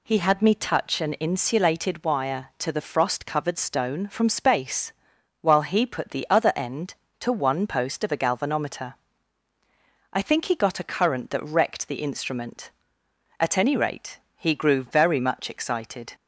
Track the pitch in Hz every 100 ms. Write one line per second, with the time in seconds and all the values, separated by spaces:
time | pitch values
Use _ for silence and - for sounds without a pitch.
0 | - 220 175 190 220 208 - 151 - -
1 | 151 - 160 185 - 226 175 160 - 160
2 | 165 143 135 131 131 _ - 147 - 160
3 | 185 - - 151 175 170 - 135 123 147
4 | 202 - 226 - 269 185 127 - - _
5 | _ _ _ _ 160 151 147 196 247 -
6 | - 139 - 202 208 - 123 135 180 -
7 | _ _ - 226 135 147 208 135 127 -
8 | 208 143 127 123 143 151 147 - 127 -
9 | _ _ _ _ _ _ _ _ _ _
10 | _ 196 - 311 - 359 196 - - -
11 | 175 131 - 139 151 160 - - - 143
12 | 147 123 - 127 120 - - _ _ _
13 | _ _ _ _ 165 190 226 269 110 -
14 | - - _ _ 165 151 151 135 127 151
15 | 170 147 127 - - - - 117 113 123
16 | 117 -